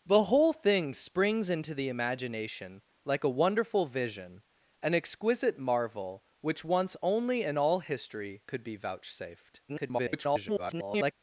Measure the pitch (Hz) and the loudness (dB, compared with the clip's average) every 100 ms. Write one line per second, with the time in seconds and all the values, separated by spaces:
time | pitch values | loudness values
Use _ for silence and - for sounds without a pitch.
0 | - 208 185 269 320 302 202 196 151 - | 6 6 8 6 6 4 2 4 2 -2
1 | - 180 202 220 185 165 151 139 135 123 | -2 2 2 2 0 0 -2 -2 -2 0
2 | 120 127 123 113 110 - 95 95 _ _ | -2 -2 -4 -4 -6 -8 -12 -14 _ _
3 | - 139 143 127 175 208 220 208 156 127 | -2 0 2 4 4 4 0 0 0 -2
4 | 120 98 90 90 _ _ _ _ 151 170 | -2 -4 -14 -18 _ _ _ _ 0 0
5 | - - 214 240 254 - 131 120 117 107 | 0 0 0 2 0 -2 0 0 -2 -6
6 | 95 95 _ _ 156 156 160 180 190 - | -8 -10 _ _ -4 -4 0 0 0 -2
7 | 175 214 240 247 170 147 147 180 151 135 | 0 0 0 0 0 2 2 2 0 -6
8 | - 110 101 98 - 127 113 104 101 92 | -4 -8 -10 -12 -10 -8 -8 -8 -6 -8
9 | - - 87 85 - - - 143 131 120 | -10 -10 -10 -14 -20 -20 -12 -8 -4 -2
10 | 120 - 143 147 101 202 - 165 196 208 | -2 -2 0 -2 0 -4 -2 -6 -4 0
11 | 147 _ | -2 _